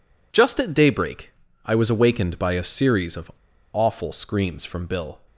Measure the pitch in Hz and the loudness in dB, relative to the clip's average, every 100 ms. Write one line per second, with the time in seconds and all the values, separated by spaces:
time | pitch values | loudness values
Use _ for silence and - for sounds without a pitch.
0 | _ _ _ - 247 - 240 147 151 - | _ _ _ 2 4 2 0 4 4 4
1 | 80 - - _ _ _ - 113 113 110 | -4 -6 -18 _ _ _ -2 0 2 4
2 | 120 120 90 80 92 90 85 - 135 107 | 4 4 -4 -2 -2 -2 -2 0 2 0
3 | 85 85 82 - _ _ _ 104 110 - | -2 -8 -10 -20 _ _ _ -2 -2 -2
4 | 78 - - 104 95 76 - 87 87 92 | -6 -4 -2 -2 -2 -4 -8 -8 -6 -6
5 | 73 - _ | -8 -14 _